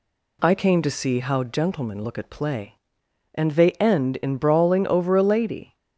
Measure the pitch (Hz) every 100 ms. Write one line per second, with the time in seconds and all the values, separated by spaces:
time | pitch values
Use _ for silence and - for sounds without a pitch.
0 | _ _ _ _ 165 190 190 175 147 -
1 | 135 123 127 135 123 151 170 180 120 101
2 | 113 110 - - 147 127 101 _ _ _
3 | _ _ _ - 156 147 170 - 220 175
4 | 131 131 135 135 151 160 175 185 196 175
5 | 175 190 196 214 220 - - _ _